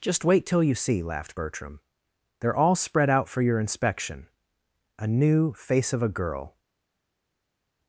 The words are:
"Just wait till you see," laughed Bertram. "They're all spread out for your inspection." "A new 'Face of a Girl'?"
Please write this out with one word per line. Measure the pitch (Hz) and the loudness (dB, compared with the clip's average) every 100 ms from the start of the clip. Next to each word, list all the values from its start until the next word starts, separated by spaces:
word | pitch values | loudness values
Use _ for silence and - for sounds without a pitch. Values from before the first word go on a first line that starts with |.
"Just | 208 175 | -2 0
wait | 170 190 - | 4 2 4
till | 175 | 2
you | 160 | 2
see," | 120 - 104 | 2 0 0
laughed | 82 78 78 | 0 -6 -8
Bertram. | - 78 - 71 71 _ _ _ _ _ _ | -8 -8 -8 -14 -16 _ _ _ _ _ _
"They're | 120 | -2
all | 135 160 | 2 2
spread | 185 - 160 139 | 2 0 2 4
out | 135 - | 2 0
for | - | 0
your | 120 113 | 0 0
inspection." | 107 - 117 92 - 69 - _ _ _ _ _ _ - | -2 -2 -2 -2 -10 -12 -16 _ _ _ _ _ _ -6
"A | 107 | -2
new | 117 151 156 160 | 2 4 2 0
'Face | - - 131 123 | -4 0 0 0
of | 123 | -2
a | 117 | -2
Girl'?" | 98 87 69 67 _ _ _ _ _ _ _ _ _ _ _ _ _ | -2 -4 -6 -10 _ _ _ _ _ _ _ _ _ _ _ _ _